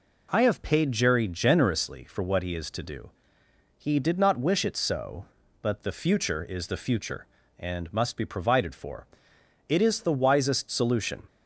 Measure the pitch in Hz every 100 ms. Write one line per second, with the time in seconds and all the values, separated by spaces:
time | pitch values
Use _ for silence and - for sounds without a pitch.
0 | _ _ _ 185 247 - - 151 151 110
1 | 123 123 107 85 120 170 110 78 - 65
2 | 65 - 92 95 92 82 78 - 80 69
3 | - _ _ _ _ _ _ _ 151 147
4 | 135 175 196 143 135 196 101 - - 80
5 | 50 71 - _ _ _ 110 101 101 -
6 | - 202 - 80 85 90 - - - 113
7 | - - - _ _ _ 87 87 85 104
8 | 120 - 107 98 90 127 85 - 71 62
9 | - _ _ _ _ _ - 160 220 208
10 | 175 139 131 143 131 135 - - 120 120
11 | - - - _